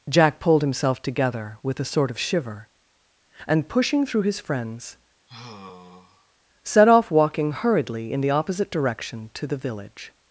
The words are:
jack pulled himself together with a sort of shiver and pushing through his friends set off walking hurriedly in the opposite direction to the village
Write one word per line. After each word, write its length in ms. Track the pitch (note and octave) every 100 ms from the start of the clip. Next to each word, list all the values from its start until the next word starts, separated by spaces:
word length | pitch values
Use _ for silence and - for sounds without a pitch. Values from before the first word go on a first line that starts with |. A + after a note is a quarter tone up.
| -
jack 300 | E3+ D#3 -
pulled 240 | E3 D#3
himself 400 | C#3+ B2+ C3+ B2+
together 560 | - B2 C3 A2+ G#2+ G#2+
with 180 | C3 C3+
a 60 |
sort 240 | C3+ D#3 C3
of 80 | A#2
shiver 520 | - E3+ A#2+ G#2+ A2 _ _ _ _ _ _ -
and 240 | - D#3+ D3
pushing 360 | B3 B3 C#4+
through 180 | C#4 A3
his 160 | G3 G3
friends 580 | - C3+ A2+ A#2 - - _ _ _ A#2 A#2+ G#2 F#2+ F#2 F2+ F2+ F2+ _ _ _ _ _
set 260 | - G#3 G#3+
off 220 | A#3 -
walking 420 | D#3 D3+ - D3+
hurriedly 600 | C#3 A#3+ G3+ B2 A2+ A2+
in 80 | C3+
the 100 | C#3
opposite 400 | C#3+ D#3 F#3 G3+
direction 600 | E3 C3 A2+ - A2+ A2
to 120 | - C#3
the 100 | C#3
village 560 | C3 G#2+ G#2 - - _ _